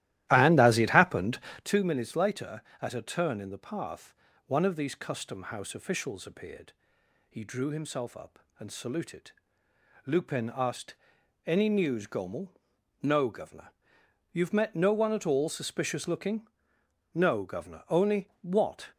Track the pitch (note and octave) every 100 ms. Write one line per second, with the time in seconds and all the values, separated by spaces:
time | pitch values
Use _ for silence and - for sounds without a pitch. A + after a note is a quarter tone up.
0 | _ _ _ C3 C#3+ D#3+ A#2+ A2+ A2 E3
1 | F3+ F#2 F#2+ - - - - G3+ F#3 C#3
2 | A2+ D#3+ G3+ - F#2 A2 _ - B2 B2
3 | A2 - E3+ G#2+ G2 G2 - G#3 G2+ F2
4 | - _ _ _ _ C3+ F#3+ D#3+ C#3+ -
5 | - D3 - G2 F#2 A2 G2 - - F3+
6 | C#3 F#2+ - - E2+ - - _ _ _
7 | _ _ _ A#2 G#2+ B2 C#3+ D3+ D3+ C#3
8 | A#2+ - - - _ _ G#2+ - A#2+ D#3
9 | - - - _ _ _ _ _ _ -
10 | - E3 - C3+ A2+ C3+ B2+ - - -
11 | _ _ _ _ - F3 G#3+ G#3 D#3+ A#2
12 | G2+ A2 F#2 A#2 F#3+ _ _ _ _ _
13 | C#3 D3 B2+ F#2+ D#2+ - - _ _ _
14 | _ _ _ E3+ F3 G#3 G#3+ E3 F#3+ G#3+
15 | A3 G#3+ F3 C3+ D#3 - - - - D3+
16 | - E3 F#3+ A3 - _ _ _ _ _
17 | _ D#3+ F3+ A2+ F#2+ F2+ E2+ E2 - E3
18 | G#3 G#3 F#3 _ F3 G3 F3+ - -